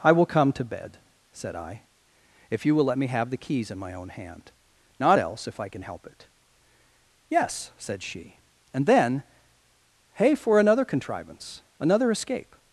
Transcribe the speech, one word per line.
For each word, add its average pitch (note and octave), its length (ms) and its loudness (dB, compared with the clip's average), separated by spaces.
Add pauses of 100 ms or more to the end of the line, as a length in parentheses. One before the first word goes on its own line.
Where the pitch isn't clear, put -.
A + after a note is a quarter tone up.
I D#3+ 80 8
will E3+ 140 6
come C#3+ 280 4
to - 100 -6
bed, G2+ 340 -12 (340)
said F2 240 -12
I, E2+ 280 -14 (680)
if - 160 -6
you D3+ 100 4
will D3+ 100 4
let B2+ 120 -2
me C3+ 100 -2
have A#2+ 220 -2
the B2+ 80 -6
keys A#2+ 340 -6
in G2 60 -10
my F#2+ 160 -12
own F2+ 160 -12
hand; E2+ 420 -16 (480)
not E3 200 4
else, F#2+ 300 -4
if G#2+ 120 -12
I G2+ 100 -8
can - 140 -12
help F2+ 240 -16
it. - 200 -20 (1000)
Yes, - 480 -2
said G2 260 -8
she, - 360 -14 (340)
and C3+ 140 0
then, C#3+ 360 4 (880)
hey C#4 220 4
for G#3+ 240 4
another G#3+ 260 4
contrivance, F2 800 -8 (160)
another A3 320 2
escape! - 440 -6 (180)